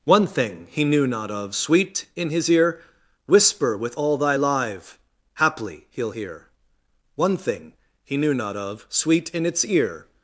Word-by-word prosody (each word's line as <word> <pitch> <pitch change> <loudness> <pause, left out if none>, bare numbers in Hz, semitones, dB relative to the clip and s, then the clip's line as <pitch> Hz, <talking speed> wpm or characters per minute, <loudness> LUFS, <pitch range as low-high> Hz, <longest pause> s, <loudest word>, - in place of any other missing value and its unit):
One 205 +1 +6
thing, 105 - -4
he 150 - 0
knew 145 -1 +3
not 110 -4 -4
of, 100 -1 -8
Sweet, 175 - +1
in 170 -3 -4
his 165 0 -1
ear 165 0 +4 0.5
Whisper 205 0 +5
with 120 +1 -6
all 150 0 0
thy 145 0 +1
live 135 - -2 0.4
Haply - - -1
he'll - - -5
hear. - - -11 0.7
One - - +1
thing, - - -6 0.3
he 140 - -5
knew 145 0 +1
not 105 -5 -5
of, 100 +1 -9
Sweet, 165 +1 +1
in 170 0 -3
its 170 0 +1
ear. 450 +5 -1
145 Hz, 165 wpm, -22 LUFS, 115-170 Hz, 0.7 s, One